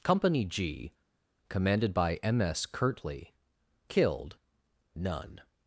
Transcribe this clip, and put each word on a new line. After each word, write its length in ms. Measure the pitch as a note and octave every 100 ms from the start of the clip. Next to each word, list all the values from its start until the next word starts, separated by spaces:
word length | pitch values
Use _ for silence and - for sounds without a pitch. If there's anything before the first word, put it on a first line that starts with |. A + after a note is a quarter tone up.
Company 420 | - G3 F#3+ D3+
G, 480 | F#2+ G2 F2 C2 - _ _ _ _ _ _
commanded 460 | G2 F#2+ G#2 A2
by 220 | F#2 E2+ E2
M 260 | G#2+ A#2+
S 240 | F2+ D#2+ -
Kirtley. 680 | - B2+ - D2+ C#2 - _ _ _ _ _ _
Killed: 500 | - A#2+ D2 - - _ _ _ _ _
None. 480 | E2 F2+ D#2 G#1+ - - _